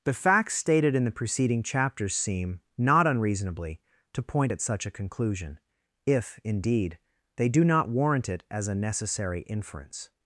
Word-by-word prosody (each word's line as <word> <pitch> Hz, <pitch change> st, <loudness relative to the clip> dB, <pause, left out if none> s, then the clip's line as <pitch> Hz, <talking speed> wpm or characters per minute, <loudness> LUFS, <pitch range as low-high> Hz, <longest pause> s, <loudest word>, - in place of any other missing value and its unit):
The 140 Hz, -, 0 dB
facts 195 Hz, -, +4 dB
stated 155 Hz, -3 st, +3 dB
in 130 Hz, -2 st, +3 dB
the 115 Hz, -, -1 dB
preceding 120 Hz, +1 st, 0 dB
chapters 115 Hz, -5 st, -1 dB
seem, 90 Hz, -3 st, -2 dB, 0.2 s
not 145 Hz, +8 st, +6 dB
unreasonably, 95 Hz, -, -1 dB, 0.3 s
to 135 Hz, -, -4 dB
point 135 Hz, -1 st, 0 dB
at -, -, -4 dB
such 110 Hz, -4 st, -2 dB
a 105 Hz, -, -7 dB
conclusion, 95 Hz, -7 st, -5 dB, 0.5 s
if, 135 Hz, -6 st, 0 dB
indeed, 105 Hz, -4 st, -1 dB, 0.4 s
they 120 Hz, 0 st, +2 dB
do 160 Hz, +6 st, +5 dB
not 160 Hz, -5 st, +4 dB
warrant 130 Hz, -1 st, +1 dB
it 90 Hz, -2 st, -5 dB
as 105 Hz, -1 st, -4 dB
a 100 Hz, -, -3 dB
necessary 100 Hz, -3 st, -3 dB
inference. 95 Hz, -9 st, -10 dB
110 Hz, 160 wpm, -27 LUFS, 95-135 Hz, 0.5 s, not